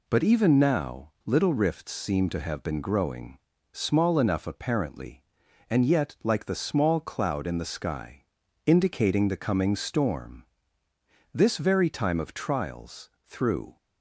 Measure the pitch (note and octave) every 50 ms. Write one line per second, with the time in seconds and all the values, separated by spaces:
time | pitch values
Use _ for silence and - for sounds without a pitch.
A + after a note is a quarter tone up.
0 | _ _ A#2+ A#2+ E3 G#3 A#3 A3 A3 F3 C#3+ C#3 C#3+ C#3+ C3 F#2 C#2+ B1+ B1 C2
1 | D2 - _ _ _ - A#2 D#3+ G3 F#3 D3+ G#2+ G#2 E2+ - - - - - -
2 | - - G2 F#2+ F#2+ F2 - D#2+ C#2+ E2 D#2 C#2+ _ E2 D#2 - - F2+ G2+ G#2
3 | F2+ D2 B1 A#1+ A#1+ A#1+ C2+ _ _ _ _ _ _ _ _ - - - D3 D#3
4 | E3 F3 E3+ D#3 B2 G#2 E2 D#2 - D#2 D2 _ - B2+ A#2+ A2 E2+ C#2+ C2+ -
5 | C2 A#1+ A#1+ - _ _ _ _ _ _ _ _ _ _ A2+ B2+ B2 B2+ E3+ D#3+
6 | C#3+ - - _ - A2 A2 G#2+ - - F#2 - - - - C#3+ D3 D#3 E3 D#3+
7 | D#3 - - - G#2+ F2 D2+ D2 D2 F2 E2+ E2+ E2 - - - - F2 D2+ C2
8 | A1+ A#1 - - _ _ _ _ _ _ _ _ _ - E3 F3+ F3+ F3+ - -
9 | A#2 F#2+ F#2 G2+ G#2 G2 F#2+ - - - G2+ F#2+ F#2+ G2 G#2 - - - - D#3
10 | C#3+ A#2+ E2+ C2 A#1+ A#1 A#1+ A#1+ - _ _ _ _ _ _ _ _ _ _ _
11 | _ _ _ _ _ _ - A#2 F#3 A#3 - - C#3 F#3 F#3+ F#3+ F3+ D#3+ - -
12 | A#2 F#2 E2+ E2 D#2 - - - - - C#3+ C3 G2+ C#2 A#1+ A#1+ A#1 A#1 - -
13 | - _ _ _ _ _ - - C3 A#2 F#2 B1+ G#1+ G#1 - _ _ _ _ _